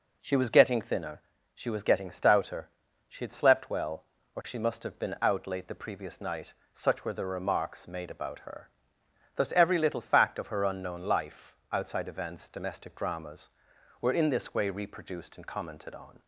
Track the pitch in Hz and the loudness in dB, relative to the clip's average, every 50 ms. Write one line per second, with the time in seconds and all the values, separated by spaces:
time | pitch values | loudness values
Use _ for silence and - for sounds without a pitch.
0 | _ _ _ _ - - 143 131 127 117 - 147 127 120 127 113 - - 113 95 | _ _ _ _ -2 2 2 2 2 8 10 10 10 10 6 -2 0 -2 -2 -2
1 | 82 76 76 - _ _ _ _ _ _ _ - - 120 107 104 - - 107 - | -2 -6 -10 -12 _ _ _ _ _ _ _ -8 -4 -4 -4 -2 4 4 4 4
2 | 98 90 - - - 120 104 101 95 - 90 82 78 _ _ _ _ _ _ _ | 2 -10 -10 2 4 6 6 6 4 0 -8 -10 -10 _ _ _ _ _ _ _
3 | _ _ - - 127 113 - - - 135 131 131 - - 104 92 80 76 80 - | _ _ -10 -8 -8 -8 -6 4 6 6 6 6 4 -4 -2 -2 -2 -2 -6 -8
4 | _ _ _ _ _ _ _ 117 - - - 117 110 117 110 - - 107 - _ | _ _ _ _ _ _ _ -10 -10 -8 -6 -2 -2 -2 -2 -2 -10 -10 -6 _
5 | 110 98 92 - 117 110 101 92 - 98 95 92 92 - 98 _ - - 101 90 | -6 -6 -4 0 2 2 2 0 -2 -6 -6 -6 -6 -10 -12 _ -8 -10 -10 -8
6 | 95 87 - - 101 92 82 82 78 - - _ _ _ _ - - 139 - - | -10 -10 -10 -6 -6 -6 -6 -6 -8 -12 -16 _ _ _ _ 0 0 0 0 0
7 | - 113 101 104 98 92 92 92 92 98 92 85 80 - - - - - 90 92 | -4 -6 -6 -4 -4 -4 -4 -2 0 0 0 0 -2 -4 -8 -16 -14 -10 -8 -8
8 | 87 - - - 71 69 73 - - - 50 50 - _ _ _ _ _ _ _ | -8 -8 -8 -8 -8 -8 -8 -10 -14 -14 -14 -14 -16 _ _ _ _ _ _ _
9 | _ _ _ _ _ _ _ - 135 - - 180 170 165 180 165 156 147 - 123 | _ _ _ _ _ _ _ -2 -2 2 6 4 6 6 4 2 2 0 0 -2
10 | - - - 131 110 - - - 98 - 110 101 101 98 95 95 92 92 87 87 | 0 4 6 6 6 4 0 -8 -6 -4 -2 0 0 0 -2 -2 -6 -6 -6 -6
11 | 90 101 101 85 80 76 - - - - _ _ _ _ - 101 98 - - 98 | 0 0 0 0 0 -6 -14 -20 -20 -20 _ _ _ _ -4 -4 -4 -2 -4 -4
12 | 87 90 85 92 90 82 87 85 - - - 98 92 95 92 - - 92 _ - | -4 -4 -6 -6 -6 -6 -8 -10 -14 -12 -10 -6 -6 -6 -6 -8 -14 -14 _ -4
13 | 104 92 85 82 80 76 78 78 - _ _ _ _ _ _ _ _ _ - _ | -4 -4 -4 -4 -8 -10 -14 -14 -18 _ _ _ _ _ _ _ _ _ -12 _
14 | - 123 131 175 156 156 135 123 - - _ 110 104 101 90 98 104 98 - - | -2 0 2 2 2 2 2 0 -2 -2 _ -2 0 0 -2 -4 -8 -8 -10 -16
15 | - - 95 87 82 - - - 85 - - 104 90 82 78 78 - - - 143 | -10 -8 -8 -8 -8 -10 -14 -14 -14 -10 -8 -8 -8 -8 -10 -12 -14 -14 -14 -14
16 | 139 - - - _ | -16 -18 -20 -20 _